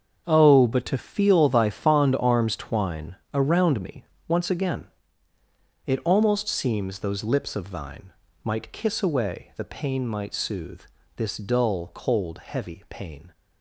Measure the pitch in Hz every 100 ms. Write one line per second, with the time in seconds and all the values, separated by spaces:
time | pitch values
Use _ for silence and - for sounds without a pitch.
0 | _ _ - 160 151 139 123 123 - 131
1 | - - 202 180 143 123 110 - 156 151
2 | 143 127 123 120 113 - - 110 95 78
3 | 80 95 _ 143 139 175 180 123 90 -
4 | _ _ - 170 - 175 185 101 - _
5 | _ _ _ _ _ _ _ _ - 131
6 | 165 196 220 208 - - 127 107 95 92
7 | 101 101 107 139 - 104 95 90 71 69
8 | 92 _ _ _ 110 110 - - 214 -
9 | 180 143 104 - - - - - 143 131
10 | 123 107 101 - - 98 80 - - _
11 | _ - 110 - 101 123 120 92 85 -
12 | - 117 87 82 - 139 95 82 - -
13 | 90 71 80 _ _ _